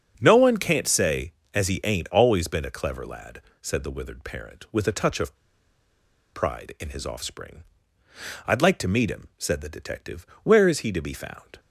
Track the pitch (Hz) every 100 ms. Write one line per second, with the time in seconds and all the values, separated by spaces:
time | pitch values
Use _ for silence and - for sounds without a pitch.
0 | _ _ 131 226 254 220 - 147 - -
1 | 87 69 65 _ _ 104 87 85 104 95
2 | 80 98 123 101 78 82 71 - 78 65
3 | 60 58 57 - _ _ - 73 69 67
4 | 64 60 - 60 55 - - 110 101 101
5 | 165 - - _ _ _ _ _ _ _
6 | _ _ _ - 78 58 - - 71 71
7 | 65 58 - - - - - _ _ _
8 | _ - - - - 113 175 - 95 110
9 | 104 - - _ - 76 78 - - -
10 | - - _ - - 220 190 147 117 87
11 | 73 67 - - _ - _